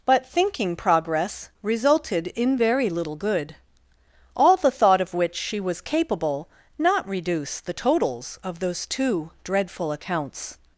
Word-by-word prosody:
But 260 0 +5
thinking 255 - 0
progress 165 +1 0
resulted 225 - +2
in 245 +7 0
very 235 0 +2
little 170 -3 -4
good. 160 -3 -2 0.8
All 370 - +8
the 295 -7 +3
thought 205 -7 +5
of 185 0 -4
which 175 -1 0
she 210 +4 -3
was 180 -3 -4
capable 170 - -2 0.3
not 360 - +2
reduce 175 -6 -3
the 175 - -7
totals 175 - -1
of 180 -3 -7
those 180 -2 -3
two 205 -12 -2
dreadful 185 -4 -2
accounts. 150 - -5
185 Hz, 140 wpm, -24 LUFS, 165-255 Hz, 0.8 s, All